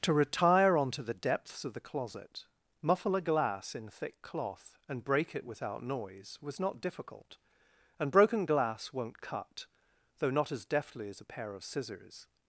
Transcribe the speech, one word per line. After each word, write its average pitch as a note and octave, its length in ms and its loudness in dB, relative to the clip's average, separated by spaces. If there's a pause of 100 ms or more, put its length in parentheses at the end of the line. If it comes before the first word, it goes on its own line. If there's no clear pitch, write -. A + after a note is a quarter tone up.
To E3+ 100 2
retire F3+ 640 6
onto C3+ 260 0
the A2+ 100 -4
depths - 500 -2
of B2 100 -6
the A2 60 -10
closet, - 680 -10 (360)
muffle F#3 340 2
a F#3+ 60 2
glass D3 540 0
in A2 120 -8
thick - 360 -10
cloth, - 560 -8 (100)
and B2+ 140 -6
break C#3 320 2
it - 100 -4
without A#2 380 -6
noise G#2 580 -6
was D3 180 -10
not F#3+ 220 -4
difficult, - 560 -10 (640)
and C#3+ 100 0
broken G3+ 380 6
glass B2+ 440 0
won't B2 300 -8
cut, - 460 -10 (500)
though C#3+ 140 0
not C#3+ 200 0
as B2+ 140 -6
deftly C#3 420 -4
as G2 140 -12
a - 40 -18
pair G#2+ 300 -8
of F#2+ 100 -12
scissors. G2+ 640 -10 (200)